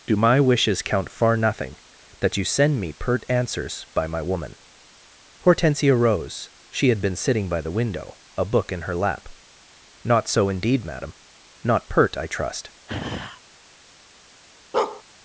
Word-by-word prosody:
"Do 110 Hz, -, +3 dB
my 115 Hz, +5 st, +5 dB
wishes 125 Hz, -7 st, +4 dB
count 95 Hz, -3 st, -1 dB
far 115 Hz, 0 st, +2 dB
nothing, 110 Hz, -11 st, -2 dB, 0.4 s
that -, -, +1 dB
you 100 Hz, -, 0 dB
send 140 Hz, +6 st, +3 dB
me 85 Hz, -6 st, -5 dB
pert 120 Hz, -, -2 dB
answers 125 Hz, -2 st, -2 dB
by 80 Hz, -, 0 dB
my 80 Hz, 0 st, -4 dB
woman?" 85 Hz, -2 st, -5 dB, 0.9 s
Hortensia 155 Hz, -6 st, +5 dB
rose. 120 Hz, -3 st, 0 dB, 0.2 s
She 135 Hz, -, +2 dB
had 115 Hz, -5 st, +2 dB
been 95 Hz, -2 st, -1 dB
sitting 110 Hz, -2 st, 0 dB
by 85 Hz, -1 st, -2 dB
the 80 Hz, -, -6 dB
window, 110 Hz, 0 st, -4 dB, 0.2 s
a -, -, +1 dB
book -, -, 0 dB
in 90 Hz, -2 st, -6 dB
her 90 Hz, 0 st, -4 dB
lap. 85 Hz, -, -2 dB, 0.7 s
"Not -, -, +3 dB
so, 100 Hz, -, +3 dB
indeed, 110 Hz, +6 st, 0 dB
madam. -, -, -10 dB, 0.5 s
Not -, -, +1 dB
pert, -, -, +3 dB
I -, -, -5 dB
trust. -, -, -5 dB
110 Hz, 145 wpm, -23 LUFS, 95-125 Hz, 0.9 s, my